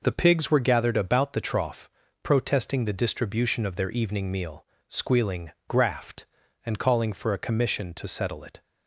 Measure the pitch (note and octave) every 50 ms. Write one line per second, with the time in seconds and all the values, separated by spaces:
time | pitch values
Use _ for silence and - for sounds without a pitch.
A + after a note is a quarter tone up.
0 | - B2+ - - - F3 F3 E3 D3 - D#3 C#3 A#2+ B2+ B2 A#2+ A2+ A#2+ A2 A2
1 | G2 F2+ B2 B2+ C#3 - - - - - - G2+ E2 D2+ - - - _ _ _
2 | _ _ _ _ _ - C#3+ C3+ - - D3 C3 - - - C3 A#2 G#2+ G2 F#2+
3 | A#2+ A2 - - A#2+ G2+ G2 A2+ A#2+ A2+ - - A2 G2 F2 F2+ F#2+ F#2+ - A#2+
4 | A2+ G2 G#2 G2+ G2 F#2 F#2+ F#2+ F2+ D#2+ D2+ D2+ _ _ _ _ _ _ - -
5 | - - B2+ B2 A2+ G2+ F#2 F2 E2+ D#2 - _ _ _ - B2 B2 G#2 E2+ -
6 | - - - - - _ _ _ _ _ _ _ _ A#2 A2 - - C3 B2 A#2
7 | A#2 A2 G2+ - - A2+ G2+ F#2 - - A2+ A2 A#2+ A2 - - G2 F2 E2+ -
8 | - F#2+ - - G2+ F2+ E2 D2+ D2 D2+ - - _ _ _ _ _